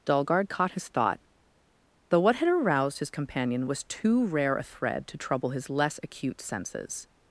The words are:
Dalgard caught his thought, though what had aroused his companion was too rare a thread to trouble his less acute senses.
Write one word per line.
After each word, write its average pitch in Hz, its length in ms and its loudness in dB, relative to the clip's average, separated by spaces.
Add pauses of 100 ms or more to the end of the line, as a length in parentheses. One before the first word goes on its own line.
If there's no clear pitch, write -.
Dalgard 156 440 2
caught 185 220 0
his - 160 -10
thought, 110 320 0 (880)
though 170 100 6
what 220 180 4
had 330 100 2
aroused 170 520 2
his 147 120 -4
companion 127 560 -2
was 139 160 -4
too 233 420 2
rare 143 320 2
a - 60 -4
thread - 440 -4
to - 100 -12
trouble 131 340 0
his 131 180 -6
less 147 340 0
acute - 380 -6
senses. - 680 -8 (220)